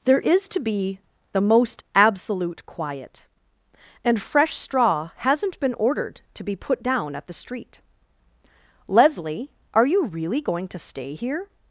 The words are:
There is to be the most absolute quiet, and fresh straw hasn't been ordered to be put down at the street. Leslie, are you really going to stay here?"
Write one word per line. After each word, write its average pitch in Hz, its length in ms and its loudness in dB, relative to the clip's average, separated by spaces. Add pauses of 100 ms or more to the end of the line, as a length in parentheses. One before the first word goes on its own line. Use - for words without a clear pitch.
There 262 140 6
is 370 280 2
to - 120 -4
be 202 400 -4 (320)
the 196 100 2
most 226 420 2 (100)
absolute 190 720 2
quiet, 143 640 -8 (760)
and 233 160 2
fresh - 360 0
straw 175 640 0
hasn't 302 420 -2
been 254 160 -2
ordered 220 460 -2 (120)
to - 100 -12
be 196 120 -4
put - 260 -4
down 208 340 -4
at 143 120 -10
the - 60 -10
street. - 480 -8 (1040)
Leslie, 208 640 2 (240)
are 226 100 6
you 330 200 0
really 165 360 -4
going 180 280 -4
to 175 100 -10
stay 135 340 -6
here?" 269 360 -6 (200)